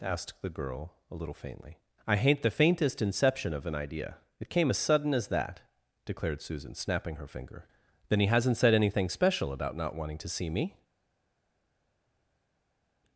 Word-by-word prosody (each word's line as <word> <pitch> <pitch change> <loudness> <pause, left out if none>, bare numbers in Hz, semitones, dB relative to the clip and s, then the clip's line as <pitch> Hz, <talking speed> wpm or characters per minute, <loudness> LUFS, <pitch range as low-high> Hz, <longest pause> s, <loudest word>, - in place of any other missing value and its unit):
asked - - -5
the - - -4
girl 70 +5 -8 0.2
a - - -9
little 80 -3 -7
faintly. - - -14 0.3
"I 105 - +4
hain't 140 +7 +4
the - - +3
faintest 155 -5 +3
inception 130 - +2
of 70 +1 -6
an 80 - -3
idea. 75 +1 -6 0.2
It - - -10
came 170 -6 +3
as - - +2
sudden 150 -2 +3
as 120 -6 0
that," - - -3 0.4
declared 75 -3 -4
Susan, 75 -4 -9
snapping 80 - -3
her 75 -2 -12
finger. 65 -2 -13 0.4
"Then 105 - +3
he 100 - +5
hasn't 120 +2 +3
said 120 -2 +7
anything 100 -4 +3
special 180 - +2
about 70 - -5
not 75 - -4
wanting 75 -1 -6
to - - -10
see 85 -3 -3
me?" 155 - -3
100 Hz, 170 wpm, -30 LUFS, -, 0.4 s, said